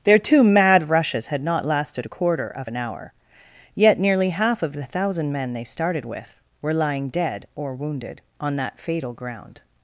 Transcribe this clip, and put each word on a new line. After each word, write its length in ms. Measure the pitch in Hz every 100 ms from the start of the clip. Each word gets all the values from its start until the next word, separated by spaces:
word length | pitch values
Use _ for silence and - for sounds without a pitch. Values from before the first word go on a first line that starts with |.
Their 160 | - 214
two 240 | - 302
mad 460 | 226 202 190 185 151
rushes 380 | 160 160 120 -
had 160 | 143
not 220 | 151 170
lasted 400 | 147 147 151 -
a 40 | 113
quarter 400 | - 175 160 113
of 220 | - 123
an 100 | 120
hour. 360 | 120 87 - _ _ _ - - _
Yet 240 | - 214 -
nearly 320 | 196 190 185
half 320 | 170 220 -
of 100 | 156
the 120 | 147
thousand 480 | 135 180 196 175 151
men 200 | 143 127
they 120 | 120
started 400 | 120 - 165 165
with 340 | 117 104 107 - _ _
were 120 | 151
lying 340 | 160 151 139 139
dead 380 | 170 160 101 -
or 180 | - 143
wounded 480 | 131 147 147 117 - _ _
on 160 | 147
that 240 | 143 131 -
fatal 340 | - 165 127
ground. 480 | 120 123 113 - - _ _